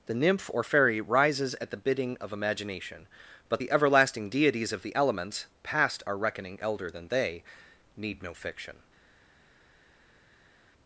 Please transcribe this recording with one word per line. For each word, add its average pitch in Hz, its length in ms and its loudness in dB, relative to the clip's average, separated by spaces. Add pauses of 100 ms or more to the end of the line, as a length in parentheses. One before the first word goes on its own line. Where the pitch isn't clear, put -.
The 113 80 -2
nymph 175 360 2
or 117 120 0
fairy 120 400 4
rises 135 540 2
at - 160 -8
the 107 60 -6
bidding 127 440 0
of 101 100 -8
imagination, 101 760 -6 (420)
but 113 100 0
the 127 140 -4
everlasting 135 580 4
deities 120 420 2
of 98 120 -6
the 101 120 -8
elements, 107 540 0 (160)
past - 420 0
our 101 120 -4
reckoning 98 440 -4
elder 98 300 -2
than 85 160 -12
they, 92 360 -2 (520)
need 104 260 -6
no 87 120 -10
fiction. - 520 -10 (2000)